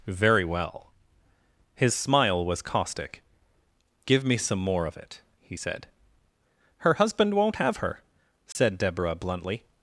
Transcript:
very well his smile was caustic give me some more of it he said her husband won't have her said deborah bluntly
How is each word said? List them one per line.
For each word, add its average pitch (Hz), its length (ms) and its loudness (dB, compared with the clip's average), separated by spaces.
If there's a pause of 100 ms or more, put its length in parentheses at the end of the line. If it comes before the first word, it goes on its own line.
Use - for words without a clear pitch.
very 104 360 4
well 85 480 -6 (840)
his 123 180 2
smile 113 500 2
was 87 200 -4
caustic - 600 -6 (840)
give 135 180 4
me 127 120 2
some 104 240 -2
more 92 260 0
of 78 100 -6
it - 260 -18 (180)
he - 160 -14
said - 320 -8 (920)
her 165 160 4
husband 208 380 2
won't 208 240 0
have - 220 -2
her - 260 -6 (460)
said 104 320 0
deborah 87 340 0
bluntly 90 500 -6 (200)